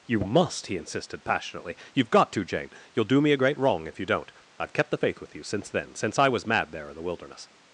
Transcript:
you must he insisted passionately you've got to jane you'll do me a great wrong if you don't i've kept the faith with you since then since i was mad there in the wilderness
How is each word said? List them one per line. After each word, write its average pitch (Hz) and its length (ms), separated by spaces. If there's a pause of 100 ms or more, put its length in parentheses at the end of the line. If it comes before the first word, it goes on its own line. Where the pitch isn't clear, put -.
you 113 160
must 127 460
he 98 100
insisted - 460
passionately 87 520 (180)
you've 127 160
got 196 240
to 104 100
jane 76 280 (220)
you'll 113 120
do 131 160
me 151 100
a 143 60
great 135 220
wrong 107 280
if 76 140
you 95 60
don't 87 260 (260)
i've 82 160
kept - 160
the 165 80
faith 101 220
with - 160
you 76 80
since - 260
then 73 260
since 110 220
i 139 100
was 104 180
mad 92 260
there 76 180
in 73 60
the 80 60
wilderness 82 460 (260)